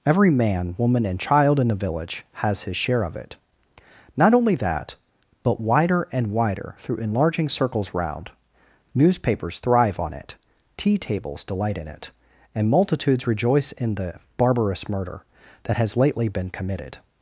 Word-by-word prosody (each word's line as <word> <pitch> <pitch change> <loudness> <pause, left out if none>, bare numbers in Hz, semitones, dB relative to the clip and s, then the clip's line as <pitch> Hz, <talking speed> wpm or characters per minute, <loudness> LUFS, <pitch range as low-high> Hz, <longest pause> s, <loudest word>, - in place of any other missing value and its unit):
Every 185 +6 +5
man, 100 - 0
woman, 120 -1 +2
and 95 -1 -4
child 145 +4 +4
in 125 - +3
the 115 - +1
village 80 -3 -6
has 105 -2 -1
his 95 -3 -7
share 120 +4 +2
of 85 - -7
it. - - -12 0.8
Not 205 +9 +7
only 235 -5 +5
that, 80 - -4 0.5
but - - 0
wider 165 +11 +2
and 120 -5 -2
wider, 105 -3 -2
through 125 - -5
enlarging 150 +9 +1
circles 120 -9 -2
round, 85 -4 -5 0.6
newspapers 125 - +2
thrive 120 -6 +3
on - - -4
it, - - -13 0.4
tea 205 0 +2
tables 105 - -5
delight 100 +1 -4
in 80 - -9
it, 75 - -13 0.5
and 110 0 +1
multitudes 145 - +2
rejoice 125 +5 +2
in 115 -4 -3
the 90 -4 -6 0.2
"Barbarous 120 -7 +1
Murder!" 95 -3 -6 0.4
that 115 - -2
has 115 -1 -1
lately 125 -3 +2
been 95 -3 -5
committed. 95 0 -8
115 Hz, 155 wpm, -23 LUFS, 95-140 Hz, 0.8 s, Not